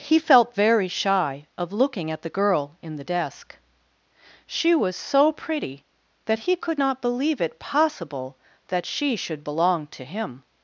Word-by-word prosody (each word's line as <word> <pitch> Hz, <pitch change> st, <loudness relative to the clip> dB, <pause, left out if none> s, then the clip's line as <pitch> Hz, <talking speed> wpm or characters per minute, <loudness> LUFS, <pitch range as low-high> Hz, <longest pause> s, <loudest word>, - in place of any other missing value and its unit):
He 315 Hz, +2 st, +5 dB
felt 245 Hz, -7 st, +6 dB
very 210 Hz, -1 st, +4 dB
shy 180 Hz, -6 st, 0 dB
of 175 Hz, +1 st, -4 dB
looking 210 Hz, -, 0 dB
at 155 Hz, -, -5 dB
the 165 Hz, -, -6 dB
girl 170 Hz, -5 st, +1 dB
in 155 Hz, -2 st, -8 dB
the 140 Hz, -, -9 dB
desk; 175 Hz, +3 st, -5 dB, 0.9 s
she 340 Hz, +1 st, +2 dB
was 185 Hz, -, +1 dB
so 285 Hz, +3 st, +4 dB
pretty 295 Hz, -, -5 dB, 0.4 s
that 220 Hz, 0 st, +1 dB
he 365 Hz, +9 st, +1 dB
could 330 Hz, -4 st, -3 dB
not 270 Hz, -2 st, +1 dB
believe 255 Hz, +5 st, 0 dB
it 165 Hz, -2 st, -2 dB
possible 155 Hz, -, -1 dB, 0.3 s
that 180 Hz, -1 st, -2 dB
she 285 Hz, -4 st, 0 dB
should 160 Hz, -7 st, -5 dB
belong 165 Hz, +1 st, +1 dB
to 130 Hz, -, -12 dB
him. 140 Hz, -, -6 dB
195 Hz, 165 wpm, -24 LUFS, -, 0.9 s, felt